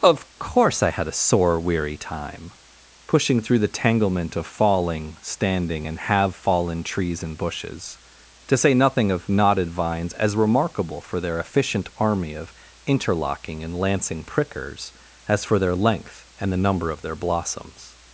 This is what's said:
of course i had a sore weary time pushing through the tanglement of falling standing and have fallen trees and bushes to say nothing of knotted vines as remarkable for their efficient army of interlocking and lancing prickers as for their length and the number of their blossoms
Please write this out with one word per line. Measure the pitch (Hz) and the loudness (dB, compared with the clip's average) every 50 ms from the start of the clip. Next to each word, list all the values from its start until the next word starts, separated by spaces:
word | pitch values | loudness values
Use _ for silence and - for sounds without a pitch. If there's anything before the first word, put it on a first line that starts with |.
| - | 8
of | 185 160 139 - - - - | 6 6 4 -2 -18 -14 -12
course | - - - 254 233 175 - - | -12 0 2 4 4 4 4 2
i | 107 85 | 0 2
had | - - 80 | 2 0 -4
a | 78 | -4
sore | - - - - 127 101 90 87 85 82 | -2 -2 2 2 4 4 6 4 4 2
weary | 85 87 85 80 76 73 76 | 2 0 0 0 0 -4 -6
time | - - - 80 78 73 69 - - - - - - - - - - - - - - - | -8 -10 -10 -8 -8 -8 -10 -12 -12 -16 -16 -18 -20 -20 -20 -20 -20 -20 -20 -20 -20 -4
pushing | - - 147 - - 135 117 | 0 0 0 2 2 0 0
through | 107 - 123 117 | 2 2 2 2
the | 104 | 2
tanglement | 101 - - - 117 113 113 107 98 92 90 85 82 - | 0 -2 0 0 2 2 4 2 2 0 0 -2 -2 -4
of | 85 82 | -6 -8
falling | - - - - 104 98 92 87 85 82 80 78 80 85 - | -8 0 2 2 4 4 2 0 -2 -2 -4 -6 -10 -12 -14
standing | - - - - 110 98 95 92 87 80 80 78 78 | -12 -12 -4 -2 -2 0 0 0 -2 -2 -4 -4 -6
and | 78 80 87 | -8 -8 -8
have | - - 107 98 98 95 90 | -2 0 2 2 2 0 -2
fallen | - - 98 92 87 87 85 82 85 82 | -4 0 0 2 2 0 -2 -4 -4 -6
trees | - - - 92 87 85 - | -6 -4 -2 -2 -2 -2 -4
and | 95 80 78 | -6 -8 -6
bushes | 76 87 85 - - - 82 - 87 - - - - - - - - - - - - - | -4 -6 -6 -6 -6 -10 -10 -10 -12 -14 -16 -16 -18 -20 -20 -20 -20 -20 -20 -20 -20 0
to | - 135 | 0 2
say | 127 - 147 131 | 4 4 4 6
nothing | 127 139 139 - 135 110 98 | 6 4 4 4 2 2 2
of | 92 85 - | 2 0 0
knotted | - 98 101 104 101 101 95 90 85 | 0 2 4 6 4 4 2 0 -2
vines | 85 90 85 82 82 82 85 85 - | -2 -2 -2 -2 -2 -2 -4 -6 -2
as | - 107 107 101 | 0 0 0 2
remarkable | 110 110 107 113 131 160 165 - - 90 78 78 73 | 2 2 4 4 2 0 0 -2 -4 -4 -4 -6 -10
for | - - - 90 | -8 -6 -6 -4
their | 85 87 82 | -4 -2 -4
efficient | 82 85 - - 143 131 - - 104 90 - - | -4 -6 0 0 0 0 2 -2 -4 -4 -4 -4
army | - 110 107 104 98 87 78 | 0 0 2 2 0 -2 -4
of | 76 78 78 - - - - - - - - | -6 -10 -12 -12 -16 -20 -20 -20 -20 -10 -2
interlocking | - 139 131 - - 92 82 73 69 76 - - - 80 78 | 0 0 0 2 0 0 0 0 -2 -4 -6 -8 -10 -10 -8
and | 80 82 87 | -8 -6 -4
lancing | 87 95 95 98 92 - - 90 80 78 | -2 0 0 0 0 -2 -6 -6 -8 -8
prickers | - - - 147 - - 71 65 69 - - - - - - - - - - - | -4 -2 -2 -2 -2 -6 -10 -10 -10 -12 -12 -14 -16 -16 -20 -20 -20 -20 -14 -2
as | - 104 101 - | 0 0 0 2
for | - 110 98 | 0 2 2
their | 95 90 90 | 2 2 2
length | 90 101 117 104 - - - - - - - - - | 2 2 2 0 0 -6 -14 -20 -20 -20 -20 -10 -6
and | 101 98 | -4 -2
the | 92 92 95 | 0 2 2
number | 101 95 87 85 82 | 2 2 0 -2 -4
of | 78 73 | -4 -4
their | - 80 80 | -6 -8 -6
blossoms | 87 85 87 85 85 85 - - - - - - - - - - - - - | -4 -2 -2 -2 -2 -2 -6 -10 -10 -12 -16 -20 -20 -20 -20 -20 -20 -20 -20